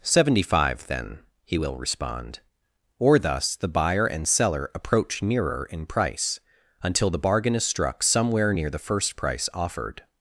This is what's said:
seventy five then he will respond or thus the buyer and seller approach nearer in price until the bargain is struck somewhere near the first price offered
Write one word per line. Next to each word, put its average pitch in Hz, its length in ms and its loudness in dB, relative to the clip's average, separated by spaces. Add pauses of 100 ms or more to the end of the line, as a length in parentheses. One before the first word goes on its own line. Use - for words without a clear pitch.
seventy 143 400 4
five 71 440 2
then 58 320 -6 (240)
he - 140 -2
will 73 200 -2
respond 62 640 -8 (580)
or 135 220 6
thus 71 360 -2
the 95 140 -4
buyer 82 380 2
and 78 220 -4
seller 80 460 0
approach - 480 -2
nearer 92 480 -2
in 80 160 -8
price - 520 -2 (440)
until 90 280 2
the 85 80 -2
bargain 107 360 2
is 113 100 -2
struck - 380 -2
somewhere 113 500 2
near 80 180 0
the 69 100 -6
first - 360 -2
price 65 380 -4
offered - 500 -6 (180)